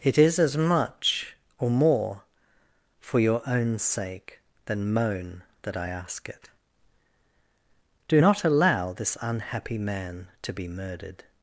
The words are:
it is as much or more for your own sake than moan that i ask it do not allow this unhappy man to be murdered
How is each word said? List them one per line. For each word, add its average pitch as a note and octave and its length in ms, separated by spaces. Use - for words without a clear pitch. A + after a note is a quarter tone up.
it C3+ 160
is E3 220
as C#3+ 180
much - 760
or B2 100
more A#2+ 540
for - 200
your A2+ 280
own A#2 300
sake F#2+ 600
than G#2 260
moan F#2+ 520
that F#2+ 160
i F2 120
ask F2+ 420
it - 200
do D#3 140
not F3+ 280
allow D3 480
this G2+ 300
unhappy A#2 560
man F#2+ 500
to - 100
be F2+ 160
murdered F2+ 560